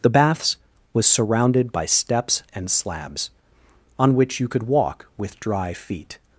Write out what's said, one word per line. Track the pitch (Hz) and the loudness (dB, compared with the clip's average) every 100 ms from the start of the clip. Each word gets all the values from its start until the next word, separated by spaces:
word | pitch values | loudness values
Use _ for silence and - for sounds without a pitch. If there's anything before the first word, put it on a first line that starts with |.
The | 120 | 4
baths | 123 151 160 - - _ _ _ | 6 4 2 -4 -6 _ _ _
was | 117 | 0
surrounded | - - 107 113 123 127 123 | 2 2 2 4 4 2 0
by | 87 | -4
steps | 80 - - 120 123 - - | -2 -2 0 -2 0 -6 -6
and | 101 90 | -12 -4
slabs, | - 98 80 73 73 - _ _ _ _ _ _ - | -4 -4 -10 -10 -10 -12 _ _ _ _ _ _ 0
on | 135 127 | 2 4
which | 131 - | 2 0
you | 123 | -2
could | 127 | -2
walk | 113 143 78 - - - | 0 0 0 -6 -18 -10
with | 101 - | -10 -6
dry | 110 101 90 | -4 -4 -4
feet. | 87 - 90 - - _ | -8 -8 -10 -10 -20 _